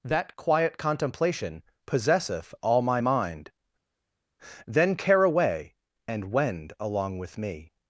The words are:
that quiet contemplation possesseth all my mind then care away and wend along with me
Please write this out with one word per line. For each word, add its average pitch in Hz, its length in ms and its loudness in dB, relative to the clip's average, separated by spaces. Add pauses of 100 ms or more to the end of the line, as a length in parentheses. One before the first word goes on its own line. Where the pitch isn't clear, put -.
that 156 320 -2
quiet 160 440 0
contemplation 151 800 -2 (240)
possesseth 123 760 0
all 120 180 4
my 123 200 2
mind 110 520 0 (1160)
then 170 280 2
care 190 280 4
away 143 520 2 (320)
and 104 240 -6
wend 104 480 -2
along 98 380 -2
with 92 220 -10
me 82 340 -8 (160)